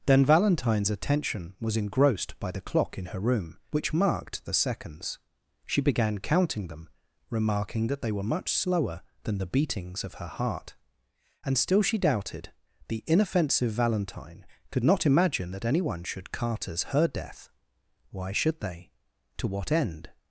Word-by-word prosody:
Then 135 0 +8
Valentine's 145 - +4
attention 105 - -2
was 115 -1 -1
engrossed 110 - +2
by - - -4
the - - -7
clock - - -1
in 90 - -6
her 95 - -6
room, 100 -8 -1
which 150 0 -1
marked 180 +3 0
the - - -8
seconds. 75 - -1 0.5
She - - +1
began 110 -3 +1
counting 150 - +1
them, 80 0 -13 0.4
remarking 110 0 0
that 140 +2 -3
they 115 - -1
were 100 -2 -3
much 140 - -1
slower 160 - +1 0.2
than 105 -3 -2
the 95 -2 -5
beatings 95 - -1
of - - -9
her - - -8
heart; - - -4 0.7
and 135 - +1
still 190 +11 +4
she 220 +1 +2
doubted, 125 - -1 0.4
the 110 -1 -4
inoffensive 165 - +3
Valentine 110 -5 -2 0.2
could 130 - -1
not 185 +7 +5
imagine 140 - +3
that 95 +4 -7
anyone 145 - 0
should 95 +1 -7
carters 115 -7 -3
her 150 +4 +4
death. - - -9 0.6
Why 95 0 -6
should 160 +10 +1
they? 90 -1 -8 0.5
To - - -3
what 100 +3 -4
end? 110 - 0
115 Hz, 155 wpm, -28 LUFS, 95-150 Hz, 0.7 s, Then